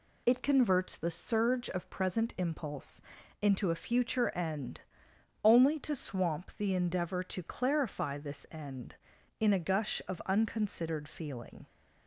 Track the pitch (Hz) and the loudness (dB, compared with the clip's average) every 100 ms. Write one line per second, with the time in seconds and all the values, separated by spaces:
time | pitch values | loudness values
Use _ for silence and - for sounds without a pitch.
0 | _ _ - 247 - 269 208 185 185 - | _ _ 2 2 4 4 6 4 2 -4
1 | 170 - - 226 233 254 - 180 - - | -2 -4 0 2 2 0 -2 -6 -6 -2
2 | 190 220 233 - 170 160 151 143 - - | 0 0 -2 -2 -2 -2 -6 -6 -10 -14
3 | - - - _ 202 196 190 165 - 240 | -18 -20 -20 _ 2 2 0 -2 0 0
4 | 247 254 240 - 165 151 127 156 - _ | 0 0 -2 -2 -4 -4 -6 -8 -18 _
5 | - _ _ _ 214 240 262 311 - 285 | -20 _ _ _ 6 8 6 2 -2 -4
6 | - 190 180 156 - - 202 185 175 180 | -2 0 0 0 -8 -4 0 2 2 0
7 | 170 180 180 - - - 254 302 247 - | 0 -2 -4 -6 -6 -2 0 2 0 -2
8 | 147 143 147 139 - 156 143 131 147 - | -4 -4 -6 -8 -10 -8 -6 -6 -8 -14
9 | _ - _ _ 214 190 165 190 214 - | _ -20 _ _ 2 2 2 0 0 -6
10 | - 180 - 196 226 226 214 - 165 156 | -6 -6 0 2 2 0 -2 -2 -2 -2
11 | 147 - 151 127 - - 156 _ _ _ | -4 -6 -6 -6 -8 -12 -16 _ _ _